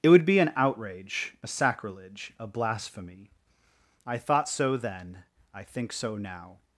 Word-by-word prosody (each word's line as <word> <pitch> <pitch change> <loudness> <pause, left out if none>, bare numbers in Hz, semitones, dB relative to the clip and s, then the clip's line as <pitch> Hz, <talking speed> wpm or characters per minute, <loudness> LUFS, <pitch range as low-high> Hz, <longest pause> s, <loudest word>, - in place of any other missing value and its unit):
It 155 - +8
would 175 -1 +11
be 195 +2 +6
an 170 -4 +5
outrage, 105 -8 -2
a - - -11
sacrilege, 95 -1 -3
a 115 - -10
blasphemy. 100 -3 -6 0.8
I 120 0 -3
thought 145 +4 +2
so 135 -3 +1
then; 95 -6 -10 0.3
I - - -14
think 120 -2 -7
so 115 -3 -5
now. 90 -2 -11
110 Hz, 150 wpm, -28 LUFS, 95-130 Hz, 0.8 s, would